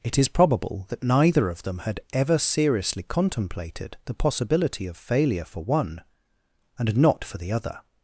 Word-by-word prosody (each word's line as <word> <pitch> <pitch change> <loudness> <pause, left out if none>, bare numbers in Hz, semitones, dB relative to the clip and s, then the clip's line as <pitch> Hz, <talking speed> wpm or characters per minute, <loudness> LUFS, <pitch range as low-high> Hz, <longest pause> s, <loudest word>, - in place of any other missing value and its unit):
It 120 +2 -2
is 135 -1 +6
probable 125 - +2
that - - -8
neither 130 - +4
of 85 0 -10
them 95 -2 -6
had 105 +1 -5
ever 135 +5 +3
seriously 115 - +1
contemplated 95 - -4
the - - -6
possibility 145 - 0
of 90 -2 -10
failure 120 - 0
for - - -12
one 85 +2 -1 0.8
and 115 -2 -1
not 145 +2 +4
for - - -10
the 90 +4 -7
other. 115 - -4
120 Hz, 165 wpm, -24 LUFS, 95-150 Hz, 0.8 s, is